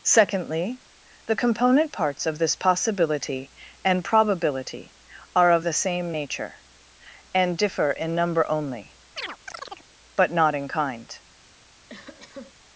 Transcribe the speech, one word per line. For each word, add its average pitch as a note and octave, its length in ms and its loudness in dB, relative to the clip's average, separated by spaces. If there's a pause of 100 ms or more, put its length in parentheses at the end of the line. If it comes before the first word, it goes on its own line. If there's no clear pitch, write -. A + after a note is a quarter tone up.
Secondly, E3+ 760 0 (460)
The A3 80 0
component B3 580 2
parts D3 340 -4
of D#3 120 -2
this D#3+ 180 0
possibility D#3 960 0 (320)
and F#3 180 2
probability E3 920 0 (400)
are F3 160 6
of E3 140 2
the E3 100 -2
same F3 400 -2
nature, D3 460 -6 (760)
and F3+ 240 0
differ F3+ 340 0
in E3 220 -4
number E3+ 380 2
only, C#3 460 -4 (1200)
but F3 160 2
not D#3+ 220 2
in C#3 140 -6
kind. C3+ 520 -6 (1600)